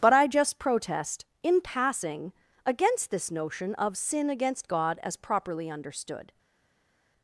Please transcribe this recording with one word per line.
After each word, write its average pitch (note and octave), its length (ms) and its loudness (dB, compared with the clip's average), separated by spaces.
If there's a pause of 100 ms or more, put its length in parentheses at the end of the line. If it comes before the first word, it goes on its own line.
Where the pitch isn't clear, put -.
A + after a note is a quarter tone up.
But A3+ 120 8
I C#4+ 140 8
just C#4+ 300 2
protest, G3+ 680 -2 (180)
in F4+ 180 4
passing, F#3 720 -4 (320)
against F4 460 2
this - 200 -2
notion D#3+ 440 -4
of G3+ 240 -2
"sin D4 320 -2
against C4 400 -2
God" E3 340 0
as - 140 -6
properly E3 540 -4
understood. D3 640 -10 (920)